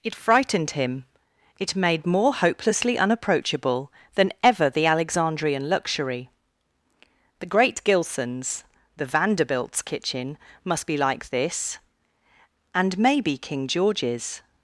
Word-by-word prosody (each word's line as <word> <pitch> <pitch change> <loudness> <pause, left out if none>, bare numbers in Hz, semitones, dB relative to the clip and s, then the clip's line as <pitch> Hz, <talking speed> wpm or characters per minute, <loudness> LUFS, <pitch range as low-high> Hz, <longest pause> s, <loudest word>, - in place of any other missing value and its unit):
It 225 - -5
frightened 225 - +3
him; 130 -2 -3 0.5
it 195 0 -2
made 170 -4 +1
more 195 +11 +3
hopelessly 220 +5 +1
unapproachable 150 - 0 0.2
than 195 -1 +4
ever 210 - +6
the 155 +3 +1
Alexandrian 160 -3 +1
luxury 130 -9 -2 1.1
the - - -8
great 230 +8 +3
Gilsons.... 130 -9 -1 0.3
The 150 - -4
Vanderbilts' 155 -3 0
kitchen 135 +3 -6 0.3
must 170 -4 -3
be 155 -3 -2
like 135 -3 -1
this. - - -2 1.0
And 185 +1 +1
maybe 250 - +3
King 135 0 -6
George's. 135 - -1
160 Hz, 110 wpm, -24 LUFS, 135-195 Hz, 1.1 s, ever